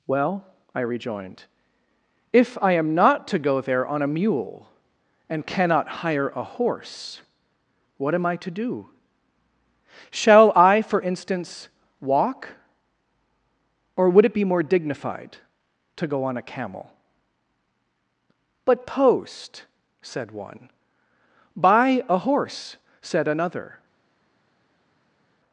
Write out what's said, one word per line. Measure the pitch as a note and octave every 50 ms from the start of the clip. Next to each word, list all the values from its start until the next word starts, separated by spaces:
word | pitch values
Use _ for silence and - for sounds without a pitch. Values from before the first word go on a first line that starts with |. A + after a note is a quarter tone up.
| _
Well," | - C3+ C#3 C#3+ D#3+ G3 G3+ - - _ _ _ _ _
I | C3
rejoined," | B2+ A#2 A#2+ A#2 - B2+ G#2+ G2+ F#2+ F#2 - - - _ _ _ _ _ _ _ _ _ _ _ _ _ _ _ _ _ -
if | A#3+ B3 - - -
I | G#3 F#3+ F3+
am | E3 D#3 D#3 D#3
not | E3+ F#3+ B3+ C#4+ - - -
to | G#3 E3+
go | C3+ C#3+ C3+ C3+
there | B2+ - B2+ B2+ B2+
on | B2+ D3 D3
a | C#3+
mule, | C#3+ D3+ D#3+ F#3+ A3+ F3 B2+ F#2+ F#2 F#2 G2 - _ _ _ _ _ _ _ _ _ _ _ _ -
and | D#3+ D3+ C3
cannot | - - G3 F#3 E3+ E3 D3 -
hire | - - - - E3 D#3 C#3+ C#3 C3
a | - B2+ A2+
horse, | - - - B3 A3 A#2+ E2 - - - - - - - - _ _ _ _ _ _ _ _ _ _ _ _ _ _ _
what | _ C#3 C#3+ E3
am | F3+ F3
I | E3+ F3
to | - - F#3
do? | E3 G3 A#3 B3+ E3+ A2 F#2+ - _ _ _ _ _ _ _ _ _ _ _ _ _ _ _ _ _ _ _ _ - - - -
Shall | - - - A3+ G#3 G#3+ A3 G#3+ -
I, | F3 F3 F#3+ G3+ A3
for | G#3+ - A3 F#3
instance, | - F3+ F#3 - - - F#3+ F3+ E3+ - - - - - _ _ _ _ _ _
walk, | D3 C3 C3+ C#3+ F3+ B3 C4+ - - - - _ _ _ _ _ _ _ _ _ _ _ _ _ _ _ _ _ _ _ _ _ _ _ _ _ _ _ _
or | - F#3 F#3
would | F3+ G3+ G3+
it | G3 -
be | G#3 G3+
more' | F#3 F3+ F3 D#3+
dignified' | C3 - F#3 D#3+ D3+ C3+ - - B2 F#2 - B2 - - - _ _ _ _ _ _ _ _ _ _ _
to | - F3+
go | D3 C#3+ C3+ C3
on | C3 B2+
a | A#2+
camel?"" | - - - C3+ A#2+ G2 F#2+ G2 - - _ _ _ _ _ _ _ _ _ _ _ _ _ _ _ _ _ _ _ _ _ _ _ _ _ _ _ _ _ _ _ _ _ _ _
but | - B3 A#3+ -
Post," | - - C4 C#4 B3+ F#3+ A2+ F2+ - - - - - - - - _ _ _ _ _ _ _
said | - - - D3 A#2+ G2+
one." | G#2+ G#2 G2 - - - B2+ - _ _ _ _ _ _ _ _ _ _ _ _ _ _ _ _ _
Buy | - D#3 F#3 G#3 A3+ B3+ C4 C4 B3+ -
a | - F3 F#3
horse," | - B3+ C#4+ B3 C#3 G#2+ - - - - - _ _ _ _ _
said | - - - E3 C#3+
another. | D#3 D3+ D#3 E3+ F3+ - A#2+ - - - _ _ _ _ _ _ _ _ _ _ _ _ _ _ _ _ _ _ _ _ _ _ _ _ _ _ _ _ _ _ _ _ _ _ _